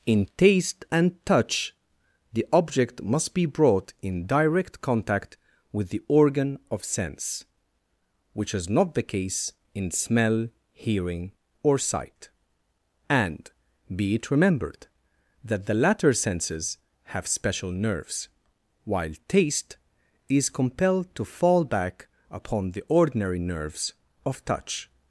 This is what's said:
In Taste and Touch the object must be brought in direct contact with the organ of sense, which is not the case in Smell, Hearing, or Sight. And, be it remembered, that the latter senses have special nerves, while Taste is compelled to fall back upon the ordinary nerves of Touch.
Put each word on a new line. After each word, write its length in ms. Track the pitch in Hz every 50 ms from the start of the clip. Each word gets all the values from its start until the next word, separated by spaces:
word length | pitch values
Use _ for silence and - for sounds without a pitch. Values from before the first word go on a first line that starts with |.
| _
In 220 | 120 110 104 98 - _
Taste 480 | - 175 202 196 185 170 - - _ - _
and 320 | - 165 170 180 175 _ _
Touch 500 | - 196 127 110 - - - - - _ _ _ _ _ _ _ _ _ _ _ _ -
the 140 | 110 113 _
object 520 | - 175 175 156 - 135 123 - - - -
must 320 | 92 120 156 - - _
be 100 | 185 175
brought 480 | 147 - - 156 131 101 95 - - - _
in 240 | - 95 92 87 87
direct 560 | 95 135 147 156 156 160 185 185 - - -
contact 560 | - - 120 113 98 - 104 98 - _ - _ _ _ _ _ _ _
with 180 | - 104 101 92
the 120 | 147 - _
organ 500 | - 147 151 151 143 139 143 135 139 139 - _ _
of 120 | 107 101 -
sense, 640 | - - - 95 76 71 - - - - - - _ _ _ _ _ _ _ _ _ _ _ _ _ _ _ _ _ _
which 220 | 107 104 - -
is 120 | 98 85
not 280 | 87 104 156 196 175 -
the 80 | - -
case 480 | - - 98 92 95 - - - - _ _ _ _ _
in 160 | 101 95 87
Smell, 560 | - - - - 117 117 113 110 113 113 113 113 _ _ _ _
Hearing, 600 | _ - - 117 107 98 90 87 87 85 87 98 _ _ _ _ _ _
or 160 | - 147 139
Sight. 520 | 131 - - - 78 - - _ _ - - _ _ _ _ _ _ _ _ _ _ _ _ _ _ _ _
And, 420 | 147 131 107 87 76 - - - _ _ _ _ _ _ _ _ 95
be 220 | 90 104 98 107
it 160 | 117 - -
remembered, 560 | 139 143 175 196 170 123 - - - _ - _ _ _ _ _ _ _ _ _ _ _ -
that 220 | 104 107 98 101
the 80 | - 107
latter 400 | 110 131 185 220 - - 151 120
senses 640 | - - 113 90 82 - - 87 80 78 - - _ _ _ _ _ _
have 200 | - - 95 87
special 420 | - - - - 107 92 - - 92
nerves, 600 | 90 92 104 113 98 76 - - - - - _ _ _ _ _ _ _ _ _ _ _ _
while 260 | 107 101 90 82 80 78 - _
Taste 480 | - - 202 180 147 - - - _ - _ _ _ _ _ _ _ _ _ _ _
is 200 | 135 143 135 -
compelled 640 | - - 131 123 - - 185 185 185 190 180 - _
to 100 | - 107
fall 400 | - - - 175 175 180 175 165
back 420 | - 113 98 90 92 - - - _ _ _ _ _
upon 400 | - - _ - 117 107 95 92
the 120 | 87 101 -
ordinary 520 | - 147 170 170 147 123 113 101 92 90 90
nerves 540 | 87 90 87 80 76 78 - - - - _ _ _ _ _ _ _
of 180 | 139 135 - _
Touch. 460 | - 107 - - - - - - _ _ _ _ _